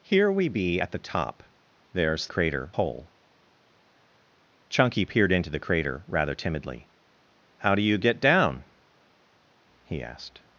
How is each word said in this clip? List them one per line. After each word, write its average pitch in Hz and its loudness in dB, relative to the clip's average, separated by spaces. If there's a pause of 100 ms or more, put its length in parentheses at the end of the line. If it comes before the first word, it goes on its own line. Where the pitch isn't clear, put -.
Here 202 2
we 196 0
be 90 0
at 87 -2
the 90 -6
top. - -6 (500)
There's 80 0
crater 76 -2
hole." 76 -4 (1600)
Chunky 120 0
peered 98 2
into 85 0
the 76 -6
crater 73 -2
rather 76 -2
timidly. 73 -8 (720)
"How 101 2
do 101 2
you 104 4
get 117 0
down?" 131 2 (1200)
he 73 -8
asked. - -16 (180)